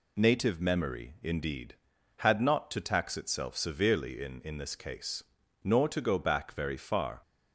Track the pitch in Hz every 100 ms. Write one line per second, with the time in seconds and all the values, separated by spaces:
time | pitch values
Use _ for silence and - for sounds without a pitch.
0 | _ - 110 123 120 82 90 90 71 60
1 | 60 76 80 82 76 69 57 - _ _
2 | _ - 113 107 131 147 - 107 - 95
3 | - - - - 64 - 87 73 104 95
4 | 64 60 67 64 78 76 69 - - 64
5 | - - - _ _ _ 92 117 156 -
6 | 120 92 80 73 - - 69 67 - 104
7 | 67 58 _ _ _